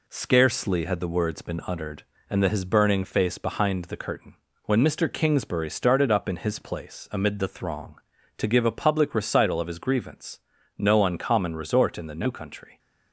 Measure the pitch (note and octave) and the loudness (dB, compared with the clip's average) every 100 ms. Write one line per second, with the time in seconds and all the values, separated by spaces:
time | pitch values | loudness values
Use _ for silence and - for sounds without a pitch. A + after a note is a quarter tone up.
0 | _ - - B2+ B2+ - - F2+ E2 F2+ | _ -14 2 4 4 2 -2 -2 0 -4
1 | F2 F2 E2 D#2 - E2 - F2 D#2 D#2 | -2 0 0 -4 -6 -6 -4 -6 -6 -10
2 | _ _ _ G2 F#2+ G2+ F#2 G#2+ G#2 G2 | _ _ _ 2 2 2 2 4 4 2
3 | F#2+ G#2 F2+ - - - G2+ F#2 F2 G#2 | 0 0 0 -2 -6 0 0 0 -6 -8
4 | - D2+ - - _ _ - G#2+ D3+ - | -8 -10 -12 -20 _ _ 0 2 2 2
5 | D#3+ - D#3 D3 - E2+ D#2+ - B2 C3 | -4 0 2 0 0 -4 -4 0 2 4
6 | C3+ G#2 - F2+ A2 G#2 - E2 D2+ - | 4 2 0 -2 -4 -4 -8 -8 -8 -18
7 | - G2 G#2 G2+ F#2+ - F2+ D2+ D2+ D#2 | -8 0 0 0 -6 -4 -6 -6 -10 -18
8 | _ _ _ - B2 A#2+ A#2 - D#3 D3+ | _ _ _ -6 2 2 2 2 0 2
9 | D3+ A2 - C3 G#2 E2 E2+ E2 - C3+ | 0 0 0 2 2 0 -4 -4 -2 -2
10 | F2+ - - - _ _ _ - G2+ G#2+ | -4 -16 -18 -20 _ _ _ -2 4 4
11 | F#2+ E2+ - A2+ F2+ D#2+ D#2 B2 G#2+ - | 4 0 0 0 2 -4 0 2 2 -2
12 | D#2+ D#2 G#2 - D2+ - - - _ _ | -10 -4 -6 -6 -14 -14 -20 -20 _ _
13 | _ | _